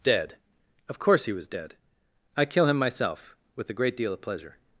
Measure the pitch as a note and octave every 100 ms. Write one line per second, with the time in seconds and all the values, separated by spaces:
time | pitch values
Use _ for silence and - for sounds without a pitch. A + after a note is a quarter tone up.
0 | C3+ G#2+ D#2 - _ _ _ _ - -
1 | - F#3 - F#2+ D#2 F#2 D#2 - _ _
2 | _ _ _ - C#3+ F3+ D3+ C#3+ B2+ -
3 | G#2+ D#2+ - _ _ - G#2+ G#2+ B2+ B2
4 | A2 F#2 - F#2 D2+ - _ _